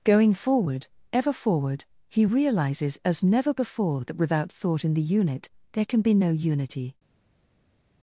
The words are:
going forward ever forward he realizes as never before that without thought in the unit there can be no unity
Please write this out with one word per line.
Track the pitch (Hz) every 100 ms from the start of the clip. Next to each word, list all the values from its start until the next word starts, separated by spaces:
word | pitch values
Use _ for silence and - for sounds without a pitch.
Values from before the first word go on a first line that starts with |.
going | - 208 220
forward | 196 254 262 170 131 - - -
ever | 240 285
forward | 269 233 160 139 139 - - _
he | 220
realizes | 208 247 294 208 143 143 147 -
as | 185 170
never | 185 226 277
before | 277 240 - 190 139
that | 123 165
without | 160 160 151
thought | - 185 160 160
in |
the | 156
unit | 156 208 180 131 - - _
there | 220
can | 214 233
be | 220
no | 202 175
unity | 160 160 147 135 135 127 _ _ _ _ _ _ _ _ _ _ _ _